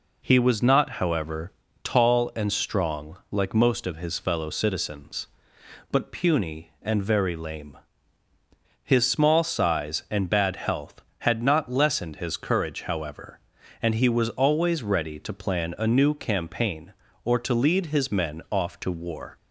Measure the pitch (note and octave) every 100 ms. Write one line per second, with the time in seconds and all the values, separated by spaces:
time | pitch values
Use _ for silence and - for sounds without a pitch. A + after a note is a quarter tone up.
0 | _ _ - B2+ B2 A2 A#2+ C#3 C#3 -
1 | F2+ E2 D#2 D#2+ F2 _ _ _ - B2+
2 | A#2+ B2 A#2+ A2+ G#2 - - G#2 E2 D2+
3 | D2+ F2 _ G2+ F#2+ A2 A#2+ A#2 F#2 D#2+
4 | E2+ - - E2+ D#2 - G#2+ F#2+ - D2
5 | C#2+ - - _ _ _ - - - C#3
6 | - - F3 D3+ E2+ D#2+ - _ - G#2+
7 | G2 G#2+ F#2+ E2 D#2+ D#2 D2 C#2+ _ _
8 | _ _ _ _ _ _ _ _ - B2+
9 | - - D3+ D#3+ D#3+ - F2+ D#2+ D2 D2+
10 | _ G#2 F2+ G#2 G2 F2+ - E2 D2 -
11 | _ _ A#2+ A2+ A#2+ D3+ C3+ B2+ D3+ -
12 | E2+ D2+ E2+ - - A2+ E2 D#2 - E2
13 | D2+ C#2+ - - _ _ - - A2+ A2
14 | B2 A#2 A2+ - C#3 D3+ F3 E3 G#2+ F#2
15 | D#2 D2+ - G2 - F2+ E2+ - A2 B2
16 | C#3+ D3 - G2 E2 - A2+ D#2+ E2+ _
17 | _ _ - A#2+ - A#2+ C#3 F#3 E3 D3
18 | C3 G2 D#2+ D#2 - G2+ F2 - F#2+ E2+
19 | E2+ D2+ B1+ - _